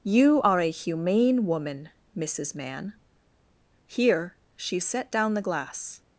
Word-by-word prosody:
You 270 +8 +6
are 190 -6 +4
a 165 -1 +1
humane 185 +9 +1
woman, 150 -2 -4 0.3
Missus 150 -3 -4
Mann." 145 +9 -9 0.9
(Here 185 -8 +1 0.2
she 180 - -3
set 245 +8 -3
down 220 -1 +1
the 205 -1 -2
glass.) 170 -5 -5
180 Hz, 125 wpm, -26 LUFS, 160-220 Hz, 0.9 s, You